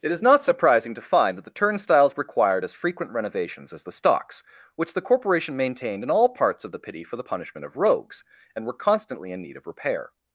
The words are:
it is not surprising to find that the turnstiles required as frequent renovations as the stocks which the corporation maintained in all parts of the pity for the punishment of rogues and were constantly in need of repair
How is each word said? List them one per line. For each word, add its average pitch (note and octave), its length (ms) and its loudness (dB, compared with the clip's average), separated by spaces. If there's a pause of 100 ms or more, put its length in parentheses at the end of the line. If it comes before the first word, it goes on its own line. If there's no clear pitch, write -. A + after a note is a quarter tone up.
it D#3+ 100 -2
is E3+ 100 -4
not G#3 200 6
surprising A#2 540 2
to A2+ 60 -14
find G2+ 360 2
that F#2+ 80 -18
the - 60 -20
turnstiles F3+ 640 2
required G2 480 2
as F2 80 -8
frequent F3 400 -6
renovations F#2+ 600 -6
as D#2+ 100 -16
the F2 80 -12
stocks - 520 0 (320)
which - 180 -4
the F#3 80 -4
corporation F#3 540 0
maintained B2 480 -4
in B2+ 60 -6
all A3 180 4
parts B2 360 0
of G2+ 60 -10
the E2+ 80 -10
pity E2+ 240 -12
for G2 140 -10
the B2 80 -10
punishment E2 420 -8
of D2 140 -12
rogues C#3+ 480 0 (280)
and A2+ 120 -10
were B2 80 -6
constantly A#2+ 580 -4
in F#2 100 -8
need C#2 140 -14
of - 100 -18
repair E2 460 -6 (220)